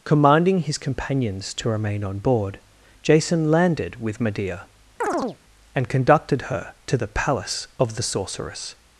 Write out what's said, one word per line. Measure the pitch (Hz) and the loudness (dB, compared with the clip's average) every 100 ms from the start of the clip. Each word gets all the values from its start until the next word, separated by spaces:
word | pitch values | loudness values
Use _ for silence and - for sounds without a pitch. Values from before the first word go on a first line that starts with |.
Commanding | - 151 143 156 175 190 | 2 6 8 6 4 2
his | 151 - | 0 -4
companions | - 127 - 139 117 95 - | -4 -4 -2 -2 0 -4 -8
to | - 120 | -6 -2
remain | 107 107 104 | -2 -2 -2
on | 101 98 | -4 -2
board, | 135 120 98 101 _ _ _ _ | 0 2 0 -8 _ _ _ _
Jason | - 156 - 170 156 | 4 4 4 0 2
landed | 160 180 151 87 117 | 4 2 0 -4 -6
with | 113 104 | -8 -2
Medea, | 113 104 95 87 - _ _ _ - 349 247 - _ _ _ 143 | -4 -2 -6 -8 -14 _ _ _ -4 -2 -4 -10 _ _ _ -4
and | 127 | -2
conducted | 131 127 156 - 135 | 0 4 4 4 -4
her | - 95 - - - | -2 -8 -8 -16 -4
to | 123 | -4
the | 104 | -2
palace | - - 120 - - - - | -4 -2 -2 -2 -10 -10 -2
of | 127 | -2
the | 110 | -2
sorceress. | - 113 92 - 76 - - - _ | -4 -4 -6 -8 -10 -10 -14 -18 _